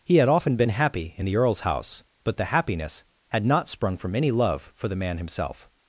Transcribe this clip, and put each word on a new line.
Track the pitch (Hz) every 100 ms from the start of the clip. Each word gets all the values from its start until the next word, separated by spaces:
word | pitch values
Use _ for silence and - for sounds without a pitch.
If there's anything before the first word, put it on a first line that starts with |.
He | - 175
had | 127
often | 160 156
been | 117 120
happy | 101 151 90 82 -
in |
the | 95 101
Earl's | 123 107
house, | 95 69 - - _ _
but | - 110
the | 92
happiness | 151 160 85 78 - _ _ _
had | 113 107
not | 156 -
sprung | - 101 92
from | 90 107
any | 151
love | 117 110 71 - _
for | 107
the | 95
man | 92 85
himself. | 87 - 73 - - _